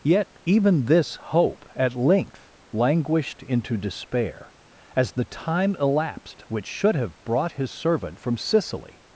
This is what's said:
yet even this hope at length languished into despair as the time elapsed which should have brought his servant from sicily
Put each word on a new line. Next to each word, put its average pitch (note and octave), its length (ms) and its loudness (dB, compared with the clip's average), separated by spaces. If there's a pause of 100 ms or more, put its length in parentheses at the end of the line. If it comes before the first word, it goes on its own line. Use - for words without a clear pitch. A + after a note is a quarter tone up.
yet F#3+ 440 0
even F#3+ 400 4
this D#3 300 4
hope - 600 0
at B2+ 200 -2
length C#3+ 540 0 (220)
languished D3 720 0
into B2 340 -2
despair - 760 -6 (400)
as B2+ 160 2
the B2 140 -2
time F#3 540 -2
elapsed C#3+ 680 -2
which A2 180 -4
should G3+ 300 0
have A2+ 280 -4
brought C#3 300 -2
his C3+ 180 -4
servant F#2+ 480 -2
from A#2+ 180 -2
sicily - 680 -2 (120)